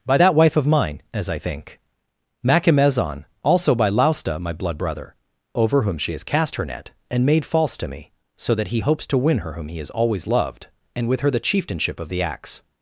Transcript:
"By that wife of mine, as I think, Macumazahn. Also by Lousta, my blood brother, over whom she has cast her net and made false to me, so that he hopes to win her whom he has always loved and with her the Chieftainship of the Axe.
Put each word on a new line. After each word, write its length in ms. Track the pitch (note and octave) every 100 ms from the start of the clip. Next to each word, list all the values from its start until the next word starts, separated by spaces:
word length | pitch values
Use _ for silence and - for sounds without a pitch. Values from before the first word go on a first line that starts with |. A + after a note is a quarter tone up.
"By 120 | - C#3
that 200 | F#3 D#3
wife 200 | D#3+ D#3
of 100 | C#3
mine, 360 | D3+ E2 D2 _
as 140 | G#2+ F2+
I 100 | D#2+
think, 420 | F2 C#2+ - - _ _ _ _ _ _
Macumazahn. 800 | B2 D#3 E3 C#3+ C#3+ B2+ E2 C#2+ - _
Also 300 | - F3 E3+ A#2
by 140 | G#2
Lousta, 500 | G#2 C#3+ D#3 - D#2+
my 140 | F2
blood 240 | E2 F2+ D#2
brother, 380 | F2+ D2+ - _ _ _ _ -
over 280 | A2+ C#3
whom 140 | G#2 E2
she 140 | -
has 120 | D#2
cast 320 | - D3+ D#3 -
her 100 | D2+
net 260 | B1 - _ _
and 160 | B2 C3
made 200 | D#3 -
false 320 | D#3+ D#3+ -
to 100 | D2
me, 240 | C#2+ - _ _ _
so 160 | - G#2+
that 120 | F#2+
he 120 | A#2
hopes 280 | G#2+ D#3 -
to 100 | C3
win 220 | C#3+ C3
her 140 | F2
whom 140 | E2+ D#2
he 100 | E2+
has 120 | D2
always 380 | A2 A#2 G2+ -
loved 400 | A#2 C#2+ - - _ _ A#2+
and 120 | A#2
with 120 | B2+
her 100 | C#3
the 100 | A2+
Chieftainship 600 | - - - E2+ - D2+
of 100 | D#2+
the 120 | F2+
Axe. 400 | E2+ C2+ - - _ _